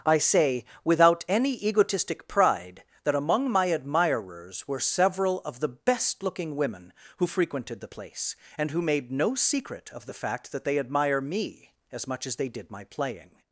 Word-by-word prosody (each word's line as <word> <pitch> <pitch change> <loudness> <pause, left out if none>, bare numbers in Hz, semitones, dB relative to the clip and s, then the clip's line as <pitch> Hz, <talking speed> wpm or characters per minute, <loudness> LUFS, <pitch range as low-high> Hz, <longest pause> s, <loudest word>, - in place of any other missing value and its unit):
I 155 0 +6
say, 135 -4 +3 0.2
without 170 +1 +6
any 240 +9 +2
egotistic 205 -3 +1
pride, 90 +1 +2 0.2
that 145 - +1
among 170 - +1
my 190 -5 +3
admirers 135 - -1
were 135 -1 -4
several 185 +4 +2
of 120 - -9
the 150 - 0
best 235 - 0
looking 180 -5 -4
women 90 -12 -4 0.2
who 180 - +1
frequented 170 -7 -3
the - - -10
place, - - -7 0.2
and 150 -1 -2
who 170 +2 -1
made 145 -6 -1
no 155 - +1
secret 285 - 0
of - - -13
the - - -11
fact - - -6
that - - -6
they 140 0 0
admire 140 0 +1
me 190 +10 -6 0.2
as - - -7
much 130 0 -5
as 130 - -3
they 130 - -3
did 115 -7 -12
my - - -12
playing. - - -7
155 Hz, 180 wpm, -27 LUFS, 135-185 Hz, 0.2 s, I